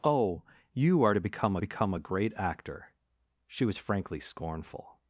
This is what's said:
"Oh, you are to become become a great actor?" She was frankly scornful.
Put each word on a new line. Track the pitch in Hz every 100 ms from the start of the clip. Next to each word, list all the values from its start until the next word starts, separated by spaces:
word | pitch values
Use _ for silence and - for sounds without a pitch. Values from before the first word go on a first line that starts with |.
"Oh, | 151 147 104 87 - - _
you | 127 156 180
are | 110
to | 104
become | 98 - 110 92
become | 98 - 104
a | 90
great | - 95 107
actor?" | - 92 80 - - - _ _ _ _ _ _
She | -
was | 120 98
frankly | - 101 87 78
scornful. | - - 80 80 78 - - _